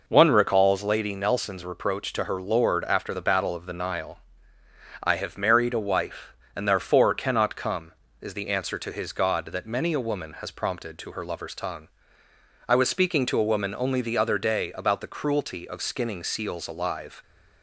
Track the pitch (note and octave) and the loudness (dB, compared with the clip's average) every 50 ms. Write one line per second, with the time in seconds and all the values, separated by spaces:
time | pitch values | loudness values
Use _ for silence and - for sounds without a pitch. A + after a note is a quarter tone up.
0 | _ _ - C3 E3 D#3+ B2 G#2+ G2+ - G2 F#2+ F#2+ G2 G2 F#2+ G2+ G#2 G#2+ A2+ | _ _ 8 8 8 10 8 6 6 6 6 6 6 6 4 2 2 0 0 0
1 | G#2 G#2 G2 G2 G2 G#2 A#2+ A#2+ - - F#2+ F#2 F2 F2+ F2+ - - G#2 F#2+ G2+ | 0 -2 -4 0 0 0 2 0 -2 -6 -8 -8 -8 -8 -8 -4 -2 -2 -2 -2
2 | - - - - F#2+ E2+ G2 F#2 F#2 G2 A2 A#2+ A#2+ G#2 F2+ F2 - - G2 F#2+ | -4 -6 -4 -4 -2 -2 -4 -4 -2 0 2 4 4 4 2 0 0 0 0 0
3 | - - G2 F#2 E2+ G2+ F#2+ F#2+ G2 F#2 F2 E2+ F2 F2+ F2 F2 F2+ F#2 F2+ E2+ | 0 -2 -8 -2 0 2 2 2 2 0 -4 -4 -6 -8 -6 -4 -4 -4 -4 -6
4 | D#2 D#2 - - - - - - - - - _ - _ - - - - - - | -8 -10 -14 -16 -20 -20 -20 -20 -20 -20 -20 _ -20 _ -20 -20 -20 -20 -16 -4
5 | - - F2 E2+ F#2+ F2+ - - G2+ A2 A2+ A#2+ A#2+ A#2+ A#2+ A2+ G#2 G2 F#2+ F2+ | 0 0 0 0 -2 -6 -4 -2 4 4 4 4 4 2 -2 -2 0 2 0 0
6 | E2+ E2 - - - - - _ - _ _ F#2+ G2+ G#2 G2 F#2 - - D3+ C3+ | 0 -2 -8 -16 -18 -20 -20 _ -20 _ _ -4 0 2 0 0 2 4 6 6
7 | A#2+ G#2 - - - C3+ B2 A#2 G#2+ G#2 - - - A#2 G2 E2+ E2 E2 _ _ | 6 6 4 0 -2 0 2 2 2 0 -2 -6 -4 -4 -4 -4 -8 -12 _ _
8 | _ _ _ _ - G#2 F#2 G2+ G2+ - G2+ G2 F#2 - - A2+ - G#2 E2+ G#2 | _ _ _ _ -10 -8 -8 -6 -4 -2 -2 -2 -2 -4 -6 -6 -6 -8 -6 -6
9 | F#2 E2+ - - G2 F#2+ F#2 E2 E2 E2+ F2 F#2 F2+ A2 A2+ B2+ D#3 E3+ E3 C#3 | -8 -6 -2 0 0 2 2 0 -4 -4 -8 -8 -6 -4 -4 -2 -2 -2 -2 -2
10 | A#2 A2+ G#2+ F#2 E2 D#2 D#2 - - - - - A2+ G2 F#2 E2+ - E2 D#2+ - | -2 -2 -4 -4 -6 -10 -10 -12 -12 -12 -6 -4 -4 -4 -4 -4 -10 -14 -12 -12
11 | - F#2 E2+ F#2+ F2 E2+ E2+ - E2+ E2 - - - F#2 F2 D#2 D#2 - _ _ | -14 -10 -8 -8 -6 -6 -6 -6 -6 -12 -10 -8 -8 -8 -8 -10 -14 -20 _ _
12 | _ _ _ _ _ _ _ _ _ _ _ _ - - A#2+ B2+ B2+ - - - | _ _ _ _ _ _ _ _ _ _ _ _ 0 2 4 4 4 2 2 0
13 | F#3 F3 - D3 B2+ - C3+ A#2 G#2+ G#2+ A2 G#2 G2+ G2 G#2 - B2 C3+ C3 B2+ | 0 2 2 0 0 2 2 2 2 2 2 0 0 -4 -2 -2 -2 0 0 0
14 | A#2+ A#2 A#2 A2 A2 A2+ G#2+ G2+ G2 A2 A2 G#2 F#2 E2+ - - - G#2 G2+ G2+ | -2 0 2 2 2 2 2 0 2 0 0 0 -2 -4 -6 -2 0 0 0 0
15 | - - - - - D3 C#3+ D3 C#3 - - F2 E2 - F#2 F2+ - - - - | -2 -12 -8 -4 -2 0 0 0 0 -2 -10 -10 -8 -10 -8 -8 -8 -6 -4 -4
16 | A#2+ A#2 G#2 F2 E2+ - - - A2 G2+ F2+ F2 - - D#2+ E2+ F2+ F2+ E2 D#2 | -4 -4 -4 -6 -6 -6 -6 -4 -4 -4 -4 -6 -8 -8 -6 -4 -2 -2 -2 -4
17 | D2+ D2+ - - _ _ - _ _ _ _ _ | -8 -12 -16 -20 _ _ -20 _ _ _ _ _